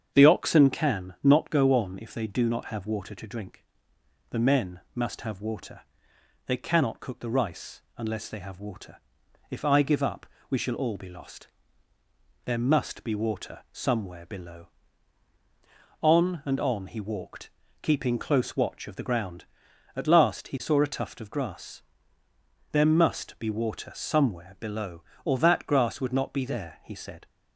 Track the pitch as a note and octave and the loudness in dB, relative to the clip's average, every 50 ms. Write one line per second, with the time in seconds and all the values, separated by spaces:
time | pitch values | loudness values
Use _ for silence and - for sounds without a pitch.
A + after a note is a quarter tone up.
0 | _ _ _ C#3+ C#3 D3 - - - - - D#3 C#3 C3 - - E3 C#3+ A2 F#2 | _ _ _ 8 8 8 8 6 0 4 6 8 8 8 6 2 0 0 0 -2
1 | F2+ F#2 - _ - C#3 C#3 D#3 - - - C#3+ C3+ C3+ C3+ B2 G#2 F#2 F#2 F#2+ | -4 -10 -12 _ 6 6 6 6 4 0 0 2 4 4 4 2 2 -2 -6 -10
2 | A2+ - - A#2 A2+ G#2+ G2 B2+ A#2+ A#2 A#2 A#2 - - A2+ G#2 F#2 G#2+ A2 G2+ | -12 -10 -6 -6 -6 -4 0 0 0 0 0 -4 -4 -6 -8 -6 -4 -4 -4 -4
3 | F#2 - G#2 - - G2+ - A#2 G2 - - _ _ _ _ _ _ _ _ _ | -4 -8 -12 -12 -12 -10 -8 -8 -8 -10 -14 _ _ _ _ _ _ _ _ _
4 | _ _ _ _ _ _ - A#2 A#2 C3 C#3+ C3 G#2 F2+ F2+ F2+ _ _ _ A#2+ | _ _ _ _ _ _ -2 2 4 4 4 4 2 -2 -8 -14 _ _ _ -4
5 | A#2+ A#2 - - - A2+ G2+ F2+ G2+ A2 A2 G#2 - - - - _ _ _ _ | -4 -4 -4 -8 -8 -8 -8 -6 -6 -6 -6 -6 -10 -14 -16 -18 _ _ _ _
6 | _ _ _ _ _ _ _ _ _ - B2+ B2+ - - E3+ E3 C#3+ A2+ - _ | _ _ _ _ _ _ _ _ _ -4 -4 -4 0 2 4 4 4 2 -2 _
7 | - - B2 _ - A#2 A2+ C3 A2+ F2 F2 - - - - - _ _ _ - | -10 -10 -10 _ -6 -2 0 0 0 0 -4 -12 -14 -16 -18 -20 _ _ _ -6
8 | A#2 A2 A2 G#2+ - - - G2+ F2+ G2 F#2 F2+ G2+ G#2 F#2+ - - - - - | -4 -4 -4 -4 -6 -8 -10 -10 -8 -10 -10 -10 -10 -10 -10 -12 -16 -20 -20 -20
9 | _ _ _ _ _ _ _ _ _ _ C3 - - D3 C#3+ D3 C#3+ C#3 D3+ B2+ | _ _ _ _ _ _ _ _ _ _ -10 -4 0 4 4 4 4 4 2 2
10 | C#3 A2 F2+ - - - _ _ _ _ C#3 A#2+ - C3 A#2 - C3 A#2+ G#2 G2 | 2 -4 -4 -8 -16 -20 _ _ _ _ -2 -2 0 -2 -2 -2 -2 -4 -4 -6
11 | - F2+ F2 F2 - - - - - _ _ _ _ _ _ _ _ _ _ _ | -8 -12 -12 -14 -14 -16 -18 -20 -20 _ _ _ _ _ _ _ _ _ _ _
12 | _ _ _ _ _ _ _ _ _ B2+ A#2+ A#2 A#2+ C3 D#3 C#3+ - - - - | _ _ _ _ _ _ _ _ _ -4 -2 0 2 4 2 2 2 -2 -12 -8
13 | _ A#2+ G#2+ G#2 A2 A2+ G#2 - - - - - - _ _ - - D3 A#2+ A2+ | _ -4 -2 -2 -2 -2 -2 -4 -8 -14 -14 -16 -16 _ _ -4 0 0 0 0
14 | G#2 F#2 F2 E2+ F2 - G#2+ F#2 F2 F2 E2+ E2+ E2+ _ _ _ _ _ _ _ | -2 -6 -10 -14 -10 -10 -10 -10 -10 -10 -14 -14 -16 _ _ _ _ _ _ _
15 | _ _ _ _ _ _ _ _ _ _ _ _ _ _ _ - - _ _ _ | _ _ _ _ _ _ _ _ _ _ _ _ _ _ _ -20 -20 _ _ _
16 | - D#3 D#3+ E3+ F3 F#3 F3+ D3+ - C#3+ C3+ B2+ - C#3 A#2 G2+ F#2+ F2 G#2 A2 | 4 4 6 6 4 2 -2 -6 -2 -2 -2 0 0 0 -2 -2 -6 -8 -8 -8
17 | G2 G#2 G#2+ F#2+ F#2 - - - - - _ _ _ _ _ _ - - D#3 C#3+ | -6 -4 -6 -6 -8 -10 -14 -18 -18 -20 _ _ _ _ _ _ 0 0 0 0
18 | - B2+ A#2+ A2+ - - D3+ C3 B2 - - C#3 A#2+ - - - - A#2 G2+ - | 2 0 0 0 0 2 2 2 2 0 0 0 0 0 -2 -10 -14 -12 -10 -8
19 | A2 B2+ B2 A#2 G#2 F#2 F2 E2+ - _ _ _ _ _ _ _ _ _ _ C3+ | -2 -2 0 0 -2 -4 -8 -12 -16 _ _ _ _ _ _ _ _ _ _ -4
20 | C3+ D3+ E3+ E3+ C3+ G#2+ - - - - - C3 - - D#3 C#3+ D3 C#3 - - | 2 6 6 6 6 6 2 -6 -10 -8 -8 -8 -2 2 2 2 2 0 0 -6
21 | A2+ - - - A2+ G#2 - D3 C3+ G#2 E2+ - - - - - _ _ _ _ | -6 -6 -6 -14 -14 -8 -6 -6 -6 -6 -8 -12 -16 -18 -18 -18 _ _ _ _
22 | _ _ _ _ _ _ _ _ _ _ _ _ _ _ - D3 D3+ D#3 D#3 E3 | _ _ _ _ _ _ _ _ _ _ _ _ _ _ 0 2 4 4 6 6
23 | E3+ C3 - - - - - _ A#2 A2 G2+ A2 A#2 A2+ F#2+ - - - - - | 4 4 2 -4 -14 -14 -10 _ -6 -4 -2 -2 -2 -4 -4 -6 -12 -14 -12 -12
24 | - - - D#3 C#3+ A#2 F#2 E2+ F2 F2+ G2 _ - G#2+ G#2 A2 G#2 F#2 F2 E2 | -8 0 2 4 4 4 0 -4 -12 -18 -14 _ -8 -6 -4 -4 -6 -6 -8 -14
25 | _ _ - - _ E3+ C3+ B2 C#3 C#3 C#3 - - - D3 C#3 B2 A2+ - - | _ _ -20 -6 _ 0 2 4 4 4 4 2 0 2 2 2 2 2 0 -4
26 | C3+ A#2+ - C3+ C3+ - - C#3 C3 A#2+ C3+ A2 F2+ E2 - _ _ - G#2+ - | -4 -2 0 -2 -2 -2 -2 -4 -4 -2 -4 -6 -6 -10 -14 _ _ -12 -12 -10
27 | - - E2+ E2+ - _ _ _ _ _ _ | -10 -12 -14 -14 -18 _ _ _ _ _ _